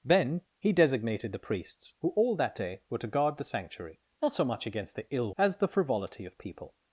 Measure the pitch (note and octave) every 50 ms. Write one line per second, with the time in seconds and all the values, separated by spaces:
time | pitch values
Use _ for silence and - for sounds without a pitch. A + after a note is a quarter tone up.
0 | _ B2 F3 G3 C#3+ B2 D#3+ F3 _ _ _ _ - G#3 F#3 E3 E3 C#3+ C3+ A#2+
1 | A2 A2+ A2 G#2 - G#2+ F#2+ G2 - - A2 F#2 D#2+ - - _ - - _ _
2 | - F3 - G#3 A3+ B3 A3 D#3 C3+ A2 - - G2 F2+ F#2 - _ _ B2 A2+
3 | - G#2+ G#2 C#3 D3 D3+ D3+ - - - - G#2+ F2+ F2+ - - F2 D#2+ D#2+ _
4 | _ _ _ _ - D4 - - D3 B2+ A2+ - - A2+ G#2 A2 G2 - - -
5 | - _ C#3+ B2+ A#2+ G#2+ F#2+ - G3 G3+ F3+ - G3+ - - G3 F3 C3+ A#2+ G#2
6 | F#2+ - - - F#2+ F2 _ _ - G2+ E2 - - - _ _ _ _